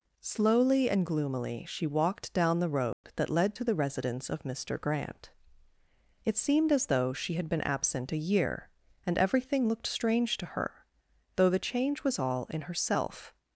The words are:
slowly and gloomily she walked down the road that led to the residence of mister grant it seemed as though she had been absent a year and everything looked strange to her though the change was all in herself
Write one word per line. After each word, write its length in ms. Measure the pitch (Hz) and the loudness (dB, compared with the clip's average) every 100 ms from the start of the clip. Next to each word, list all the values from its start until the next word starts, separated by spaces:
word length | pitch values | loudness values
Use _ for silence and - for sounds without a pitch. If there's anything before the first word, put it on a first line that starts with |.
| _ _ | _ _
slowly 680 | - - 214 233 262 269 262 | -8 2 4 6 4 4 2
and 160 | 196 | 2
gloomily 600 | 175 156 143 131 120 120 | 2 0 0 -2 -4 -6
she 200 | - - | -8 -4
walked 480 | 156 156 165 196 - | -2 2 0 -2 -4
down 260 | 185 165 170 | 0 2 2
the 100 | 175 | 2
road 420 | 143 123 - - - | 0 0 -2 -10 -4
that 120 | 151 | 0
led 260 | 165 196 | 2 0
to 120 | - | 0
the 100 | 240 | -2
residence 540 | 175 139 - 123 123 - | 0 0 -2 -2 -4 -6
of 160 | 156 | -6
mister 340 | 135 127 - 127 | -6 -8 -6 -4
grant 520 | 147 151 - - - _ - - _ _ _ _ _ _ | -2 -2 -4 -10 -20 _ -20 -20 _ _ _ _ _ _
it 120 | - 208 | -4 -2
seemed 340 | - 294 311 | 2 2 4
as 160 | 285 - | 2 2
though 260 | 131 127 | 0 0
she 200 | 135 - | -4 -4
had 160 | 165 165 | -4 -2
been 140 | 165 | -2
absent 500 | - 139 - 135 127 | -2 -2 -2 -4 -4
a 40 | 156 | -4
year 540 | 160 202 113 62 - _ _ _ - | 0 2 2 -2 -10 _ _ _ -2
and 100 | 170 | 2
everything 520 | 190 262 - 277 226 | 2 2 2 0 2
looked 180 | 226 - | 0 -4
strange 500 | - 226 233 233 - | -2 0 2 0 -2
to 100 | - | -6
her 380 | - - - _ _ _ _ _ - | -6 -6 -8 _ _ _ _ _ 4
though 120 | 185 | 4
the 100 | 185 | 4
change 460 | - 247 269 285 | -2 -2 0 0
was 140 | 277 - | -2 0
all 280 | 131 127 - | 0 -2 -2
in 120 | 156 | -6
herself 720 | 156 170 - 151 - - - _ _ | -6 -6 0 0 0 -6 -20 _ _